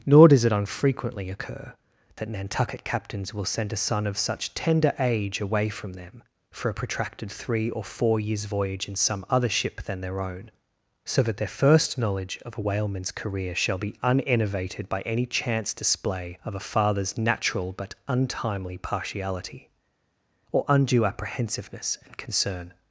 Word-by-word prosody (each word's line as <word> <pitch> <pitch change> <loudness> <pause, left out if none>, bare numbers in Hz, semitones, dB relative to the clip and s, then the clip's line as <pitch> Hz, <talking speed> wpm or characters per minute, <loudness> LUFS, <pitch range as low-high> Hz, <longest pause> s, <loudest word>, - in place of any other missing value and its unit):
Nor 150 +3 +13
does 135 -6 +8
it 115 - +5
unfrequently 105 0 -1
occur, 95 - -9 0.4
that 110 - -7
Nantucket 100 -3 -3
captains 100 +1 -4
will 100 -2 -4
send 105 +2 -1
a 110 - -3
son 105 +1 +1
of 100 0 -4
such 105 - -1
tender 160 -3 +3
age 110 -6 0
away 105 +1 +1
from 100 -2 -8
them, 90 -1 -15 0.3
for - - -3
a - - -4
protracted 105 -3 -5
three 115 +1 -2
or 110 -2 -5
four 110 +2 +1
years' 105 -1 -2
voyage 100 -2 -2
in 100 - -9
some 100 -1 +2
other 125 -2 +3
ship 100 - 0
than 95 -1 -6
their 95 +1 -5
own; 95 -1 -7 0.5
so - - +3
that 115 -5 -1
their 105 - -2
first 145 +4 +5
knowledge 95 -5 -2
of 115 - -11
a - - -3
whaleman's 100 -2 -2
career 95 -4 -5
shall 95 +1 +2
be 105 +2 -6
unenervated 110 -8 +1
by 95 - -2
any 115 +4 -1
chance 115 -3 0
display 90 -1 -1
of 110 - -6
a 95 - -7
father's 100 -2 +1
natural 110 -5 0
but 100 +1 -9
untimely 115 -8 -2
partiality, 95 0 -5 0.8
or - - +2
undue 130 -5 +5
apprehensiveness 105 +3 -3
and - - -22
concern. 90 -2 -1
105 Hz, 160 wpm, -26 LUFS, 95-115 Hz, 0.8 s, Nor